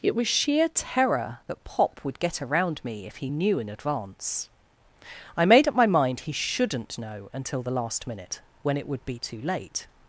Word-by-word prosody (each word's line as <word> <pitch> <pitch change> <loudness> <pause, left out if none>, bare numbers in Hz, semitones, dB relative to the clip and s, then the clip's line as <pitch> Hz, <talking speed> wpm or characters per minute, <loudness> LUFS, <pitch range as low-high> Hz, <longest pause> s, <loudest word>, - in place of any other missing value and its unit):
It - - +1
was 235 0 +1
sheer 300 +7 +4
terror 260 -4 +1
that - - -9
pop - - 0
would 140 -2 -6
get 175 -2 -2
around 160 +3 0
me 110 -6 -8
if - - -14
he 135 - -6
knew 180 +9 +1
in 110 - -6
advance. 105 -2 -4 0.9
I 170 - +4
made 250 +9 +10
up 290 - +1
my 245 -2 +8
mind 135 - +3
he 155 - -6
shouldn't 135 - -1
know 105 -3 -10
until 135 -1 -4
the 125 0 -5
last 120 -1 -3
minute, 100 -7 -8 0.2
when 145 -1 0
it 140 - -7
would 140 -2 -5
be 130 -3 -7
too 115 -2 -8
late. - - -4
140 Hz, 195 wpm, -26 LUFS, 120-185 Hz, 0.9 s, made